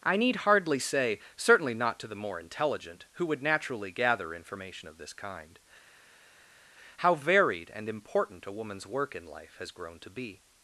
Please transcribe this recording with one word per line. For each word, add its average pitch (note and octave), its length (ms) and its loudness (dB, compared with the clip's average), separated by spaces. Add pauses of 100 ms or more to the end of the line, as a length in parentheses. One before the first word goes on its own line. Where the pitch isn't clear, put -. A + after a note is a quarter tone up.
"I F3 140 2
need A#3 300 2
hardly F3 320 6
say, B2 400 0 (160)
certainly E3+ 400 6
not A2+ 240 0
to - 80 -10
the G#2+ 80 -10
more G2+ 240 -6
intelligent, F2+ 720 -4
who F3 140 -2
would C#3+ 160 -2
naturally C3+ 480 -2
gather A2+ 420 0
information F2+ 560 -12
of D#2 80 -18
this D#2 160 -14
kind, F2 460 -12 (1400)
how F3 180 6
varied C#3+ 540 2
and G#2+ 180 -8
important G#2+ 580 -4
a G2+ 60 -10
woman's G2+ 340 -10
work C3+ 300 -6
in E2+ 100 -12
life D#2 340 -16
has F#2 120 -10
grown E2+ 280 -12
to F2+ 100 -16
be. G#2 320 -12 (220)